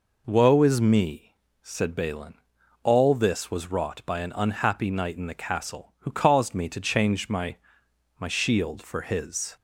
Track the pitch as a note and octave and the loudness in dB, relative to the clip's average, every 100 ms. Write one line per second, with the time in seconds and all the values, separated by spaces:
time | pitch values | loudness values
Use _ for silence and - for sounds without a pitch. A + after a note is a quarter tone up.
0 | _ _ - G#2+ B2 C#3+ D3 B2+ A2+ A2 | _ _ 0 6 6 8 4 4 4 4
1 | E2+ D2 _ _ _ _ - - F2 E2+ | 2 -6 _ _ _ _ -18 -6 -4 -2
2 | D#2+ D2+ D2 - _ _ _ _ - A#2+ | -6 -6 -14 -20 _ _ _ _ 2 4
3 | C3+ C3 G#2+ E2 - F2+ E2+ F#2 D2+ - | 4 4 2 0 -6 -8 -4 -4 -4 -8
4 | - E2+ F2 F#2+ G#2 G#2 A2+ - G#2 F#2+ | -8 -6 -6 -2 -4 0 -2 0 -4 -2
5 | F2 E2+ F2 - - F2+ - - - _ | -4 -6 -10 -10 -6 -6 -6 -14 -16 _
6 | - - D#3 C#3 A#2+ F#2+ E2 - - A#2 | -10 2 4 4 2 -4 -6 -6 -2 2
7 | G#2+ G2 - G2 F2 - _ _ _ _ | 2 0 -4 -6 -6 -10 _ _ _ _
8 | _ _ F2 - - A2 D#2+ D2 - E2 | _ _ -6 -4 0 0 0 -6 -10 -10
9 | - F2+ D2+ - - - | -4 -6 -6 -10 -10 -12